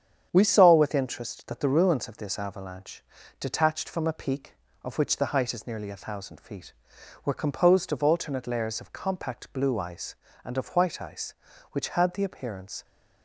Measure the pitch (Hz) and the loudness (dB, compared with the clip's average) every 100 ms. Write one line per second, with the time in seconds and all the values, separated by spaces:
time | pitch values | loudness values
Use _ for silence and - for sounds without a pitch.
0 | _ _ _ 175 214 - 180 165 147 143 | _ _ _ 4 6 8 10 10 6 2
1 | 131 - 120 - - 123 139 143 185 135 | -2 -6 -10 -12 -12 -2 2 4 4 2
2 | - 110 101 - 101 98 95 92 - - | -4 -10 -8 -6 -6 -6 -10 -10 -14 -20
3 | _ - - _ 135 - 156 - - 170 | _ -20 -20 _ -8 0 0 0 -6 -2
4 | 160 156 - 139 - _ _ _ - - | -2 -2 -4 -4 -6 _ _ _ -8 -2
5 | 143 - 127 143 120 120 - 110 104 101 | -2 0 0 0 -2 -6 -8 -6 -6 -8
6 | - 101 - 80 - 98 - _ _ - | -8 -8 -10 -16 -12 -12 -12 _ _ -20
7 | - - - - 151 - 175 185 - 131 | -20 -8 -6 -2 -4 4 6 6 2 0
8 | 147 170 - 135 123 120 113 - 101 - | 2 0 -2 -6 -4 -4 -4 -6 -12 -8
9 | 190 190 - 120 - 135 135 113 90 87 | -6 -4 -8 -10 -10 -2 0 0 -4 -8
10 | - - _ - - 123 - 175 180 - | -14 -14 _ -16 -6 -6 -2 0 0 -2
11 | 82 - - - _ - - 143 - - | -12 -10 -14 -16 _ -20 -8 -6 -4 0
12 | 180 180 196 - 123 95 92 - - _ | 0 0 -6 -4 -8 -8 -12 -16 -18 _
13 | _ _ | _ _